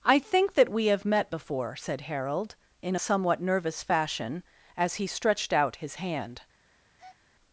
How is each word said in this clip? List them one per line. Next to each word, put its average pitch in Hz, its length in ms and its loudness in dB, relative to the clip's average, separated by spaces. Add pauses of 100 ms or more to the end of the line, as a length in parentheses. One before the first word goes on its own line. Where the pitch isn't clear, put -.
"I 254 140 6
think 381 380 2
that 262 120 8
we 220 200 0
have 202 180 2
met 208 260 2
before," 131 460 -4
said 143 320 -6
Harold, 151 480 -4 (260)
in 185 140 -2
a 175 60 0
somewhat 185 420 0
nervous 180 420 -2
fashion, 151 600 -2 (340)
as 175 200 -2
he 196 100 -4
stretched - 480 -2
out 147 220 2
his - 180 -10
hand. 143 480 -8 (1080)